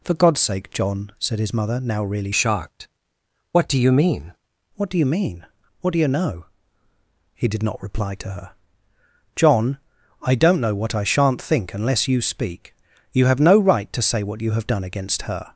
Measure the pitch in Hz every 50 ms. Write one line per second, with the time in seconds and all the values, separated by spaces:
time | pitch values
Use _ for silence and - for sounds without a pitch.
0 | _ - 165 - 180 170 151 - - - 101 95 - - - - 101 98 98 98
1 | 101 101 - _ - - 117 104 110 101 - 113 107 104 117 127 131 120 107 104
2 | 104 98 101 104 98 98 101 - - 113 107 90 - - _ _ - _ _ _
3 | _ _ _ _ _ _ _ _ _ _ - 175 - - 143 131 120 131 127 135
4 | 165 185 139 76 71 90 - _ _ _ _ _ _ _ _ - 202 190 - 175
5 | 147 131 151 202 202 120 87 85 - _ _ _ _ _ _ _ - 185 165 170
6 | 156 139 131 156 185 139 90 82 - _ _ _ _ _ _ _ _ _ _ _
7 | _ _ _ _ _ _ _ _ - 113 101 101 107 107 - - - 92 - -
8 | 104 98 98 - - 101 95 92 90 - - _ _ _ _ _ _ _ _ _
9 | _ _ _ _ _ _ _ - 160 156 131 110 113 123 139 - _ _ _ _
10 | _ _ _ _ - 127 135 113 - 170 190 147 120 110 104 101 110 113 - 107
11 | 101 - - 147 143 135 131 - - - 160 127 90 - - 101 107 123 135 -
12 | - - 131 123 - - - - 127 92 85 - _ - _ _ _ _ _ _
13 | _ _ _ 131 127 127 131 127 147 165 196 220 196 190 156 104 101 - - 123
14 | 110 - - 110 101 101 107 107 113 113 107 113 110 - 113 101 95 90 - 101
15 | 95 95 - - - - 110 - - - -